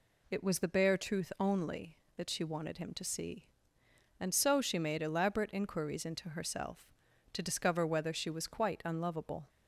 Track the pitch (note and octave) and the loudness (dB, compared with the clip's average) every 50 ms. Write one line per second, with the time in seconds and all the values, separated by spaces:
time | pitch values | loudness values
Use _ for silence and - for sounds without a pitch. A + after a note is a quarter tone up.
0 | _ _ _ _ _ _ G3 - - G3 F3+ - - E3+ - F#3+ F#3+ F#3+ F#3+ F3+ | _ _ _ _ _ _ -4 0 2 2 2 2 0 4 6 6 8 8 6 4
1 | - - G#3 G3 F3+ - - - G3 G3 G3+ F#3+ E3 D3 - - - E3 - _ | 2 0 0 0 0 -2 -2 2 2 4 4 4 2 0 -2 -6 -8 -12 -16 _
2 | _ _ _ - F3 - - - F3 D#3 D#3+ D3+ D#3 D#3 - - E3+ - - - | _ _ _ -6 -4 -4 -2 -2 -2 -2 -2 -4 -4 -6 -6 -6 -8 -8 -6 -6
3 | F#3 - - - E3 E3+ - - - _ _ _ _ _ _ _ _ _ _ - | -6 -4 -4 -4 -4 -6 -8 -10 -14 _ _ _ _ _ _ _ _ _ _ -20
4 | _ _ _ _ F#3 F#3 F3+ - - C#4 C#4+ C#4 B3+ - - F3 D#3+ D3+ D3+ D#3+ | _ _ _ _ -4 0 2 4 4 6 4 4 2 2 0 0 0 0 0 0
5 | D#3 D#3 D#3 E3 F3+ G#3 G3+ A3 G#3+ - - G3 G3+ - - F3 D3+ D3 C#3+ D#3 | 0 0 2 4 2 4 2 0 -2 0 -2 -4 -4 -2 -2 -2 -2 -2 -4 -4
6 | - E3 E3 - - E3+ D3 E3+ - - - - - - - - - - - _ | -4 -6 -6 -6 -8 -8 -8 -4 -4 -4 -4 -4 -4 -4 -6 -10 -20 -20 -20 _
7 | _ _ _ _ _ - - - F3 F3+ - - - F#3 E3 F3 E3+ D#3 E3 D#3 | _ _ _ _ _ -8 -8 -6 -2 -2 -4 2 2 2 4 4 2 2 2 0
8 | D#3 E3 D#3+ - - E3 D#3 D#3+ - - - - A3 G3 - - - E3+ E3 E3 | 0 0 -4 -2 -4 -4 -4 -4 -6 -6 -2 0 0 0 0 -2 -4 -4 -2 0
9 | E3+ F3 E3 D#3+ D3 - - D#3+ D3 - _ _ _ | -2 -2 -2 -4 -6 -6 -8 -8 -8 -14 _ _ _